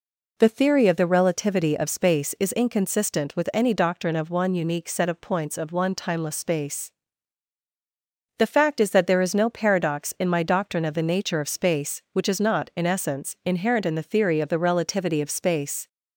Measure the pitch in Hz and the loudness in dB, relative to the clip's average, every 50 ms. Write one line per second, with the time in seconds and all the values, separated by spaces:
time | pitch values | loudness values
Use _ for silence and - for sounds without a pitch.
0 | _ _ _ _ _ _ _ _ 226 220 _ - 269 285 294 277 240 190 170 175 | _ _ _ _ _ _ _ _ 4 4 _ 2 2 4 6 6 6 4 4 2
1 | 180 170 180 180 185 185 175 - - 208 185 190 165 151 151 - 151 147 - - | 2 4 4 4 4 4 2 0 -4 -2 0 0 0 0 0 0 -2 -4 -4 0
2 | - 180 170 147 143 - - _ 202 185 - - 247 233 - 220 196 - - 214 | 2 2 2 2 0 -6 -4 _ -4 -2 0 -2 -2 0 0 -2 -2 0 -2 -2
3 | 208 - - 165 - 143 - 180 - - - 220 240 254 214 - 180 165 175 _ | -2 -2 -2 -4 -4 -4 -4 -4 -4 -2 0 0 0 2 2 2 0 0 -2 _
4 | - 170 160 160 156 165 170 175 180 190 185 175 160 165 170 170 - - - - | -4 -2 -2 -2 -2 -2 -2 0 0 0 0 0 0 -2 -2 -4 -6 -6 -4 -2
5 | 175 175 170 _ - - 196 170 151 147 - 170 160 151 165 175 185 190 185 - | -2 -2 -2 _ -4 -4 -4 -4 -2 -6 -6 -8 -8 -4 -2 -2 -2 -2 -4 -4
6 | - 190 170 165 160 156 147 - - - 170 156 143 143 - - - - _ _ | -4 -4 -4 -4 -4 -6 -6 -6 -4 -2 -2 -2 -2 -6 -8 -10 -10 -12 _ _
7 | _ _ _ _ _ _ _ _ _ _ _ _ _ _ _ _ _ _ _ _ | _ _ _ _ _ _ _ _ _ _ _ _ _ _ _ _ _ _ _ _
8 | _ _ _ _ _ _ _ - 226 - - 285 302 302 294 - 214 190 - 190 | _ _ _ _ _ _ _ 0 0 2 4 4 4 4 2 0 0 4 4 2
9 | 180 - 185 185 185 180 - 202 220 233 - - 226 214 196 180 160 156 147 147 | 4 4 2 2 2 0 2 0 0 0 -2 0 2 2 2 2 2 -2 -4 -4
10 | - - - _ 185 180 175 170 170 165 185 190 202 _ - 170 160 156 151 165 | -8 -10 -6 _ 0 0 2 0 2 2 0 0 0 _ -4 -2 -2 -2 -2 -2
11 | 160 165 175 190 202 - 175 156 143 - - - - 180 160 143 143 - - - | -2 0 -2 -2 -2 -2 -2 -2 -2 -4 -4 -2 0 0 0 0 -2 -6 -10 -10
12 | _ _ _ 185 185 - 196 - 208 220 208 160 - - _ 180 170 170 185 185 | _ _ _ -2 0 0 -2 0 0 0 0 0 -2 -4 _ -2 -2 0 -2 -2
13 | - 160 139 135 - - - _ _ 185 185 175 180 233 247 220 185 175 160 160 | -2 -4 -6 -6 -8 -10 -14 _ _ -2 -2 0 0 0 0 0 0 -2 -2 -4
14 | 156 _ - 214 214 185 160 151 151 143 175 160 175 175 175 175 165 - - 196 | -6 _ 0 2 2 2 2 0 0 0 0 0 2 2 2 0 -2 -2 -4 -4
15 | 175 175 160 151 147 147 - - - 185 170 151 143 143 - - - _ _ _ | -2 0 -2 -2 -2 -4 -6 -2 -2 0 0 0 -2 -6 -8 -10 -12 _ _ _
16 | _ _ _ | _ _ _